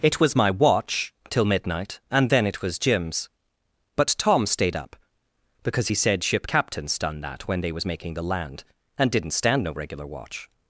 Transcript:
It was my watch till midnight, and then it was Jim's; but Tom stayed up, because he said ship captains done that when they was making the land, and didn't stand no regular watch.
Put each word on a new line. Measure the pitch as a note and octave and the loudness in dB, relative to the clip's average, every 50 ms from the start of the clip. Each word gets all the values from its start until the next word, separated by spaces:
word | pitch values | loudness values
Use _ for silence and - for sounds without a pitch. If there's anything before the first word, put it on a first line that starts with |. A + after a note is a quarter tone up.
It | - D#3 D#3 - | 4 2 4 4
was | E3 C#3 - | 2 4 4
my | B2+ A2 G2 | 4 4 4
watch | F#2+ G2 D3 C#3 F#2+ G#2 - - - - - - _ _ _ - | 4 4 4 6 4 4 0 -2 -6 -6 -6 -8 _ _ _ -2
till | - B2+ G#2+ | 0 2 2
midnight, | G#2 G2+ F#2 - F2+ E2 E2+ G2 - - - _ _ | 2 2 0 0 -2 -4 -4 -6 -8 -12 -16 _ _
and | A#2+ C3+ C3+ A#2 | 2 2 4 4
then | C#3 B2+ G#2+ | 4 4 2
it | G2+ F#2 - - | 2 -2 -2 -4
was | F#2 E2+ - | -4 -4 -2
Jim's; | - C3 A2+ F#2 E2+ E2 D#2+ - - - _ _ _ _ _ _ _ _ _ _ _ _ _ | 0 2 2 2 0 -4 -6 -8 -8 -10 _ _ _ _ _ _ _ _ _ _ _ _ _
but | - D3 - - | 0 0 0 0
Tom | - - G#3+ G3 C#3+ G#2+ | 0 4 4 4 4 4
stayed | G2 - - G2+ F2+ D#2+ | 0 0 2 0 0 0
up, | D#2 C#2 _ - - _ _ _ _ _ _ _ _ _ _ _ _ | -4 -8 _ -20 -20 _ _ _ _ _ _ _ _ _ _ _ _
because | _ C3 - B2+ A2 | _ -4 -2 -2 -2
he | - G#2+ | 0 0
said | - - A2 G2+ F#2 | 0 2 2 0 0
ship | - - - G#2 - | 0 0 -2 -2 -2
captains | - - D#3 - - - - D2 D2 - - | 0 0 0 0 0 -8 -8 -6 -6 -4 -4
done | - D#2 D#2 D2+ | -4 -4 -4 -6
that | D2 C#2+ C2+ - - | -8 -10 -10 -8 -4
when | - F#2+ F2+ | -2 -2 -2
they | E2+ E2+ | -2 -2
was | D#2+ E2 - | -4 -4 -4
making | F#2 E2 - - E2+ D#2+ | -4 -6 -4 -6 -8 -6
the | E2 | -4
land, | E2+ F2 F#2 F2+ E2 C#2 C2+ - - _ _ _ _ _ _ | -4 -2 -2 -4 -4 -6 -10 -16 -18 _ _ _ _ _ _
and | - C#3 B2 | 0 0 2
didn't | - A2+ D#2+ D#2+ | 2 0 -2 -2
stand | - - - A#2 B2+ C#3 G2 | -6 0 2 2 2 2 0
no | E2 | -2
regular | D2 D2+ D2+ D2 D2+ C#2+ C#2+ | -4 -6 -8 -8 -8 -10 -10
watch. | C#2+ D2+ C2 A1 - - - - _ _ _ _ | -10 -10 -12 -12 -12 -14 -16 -16 _ _ _ _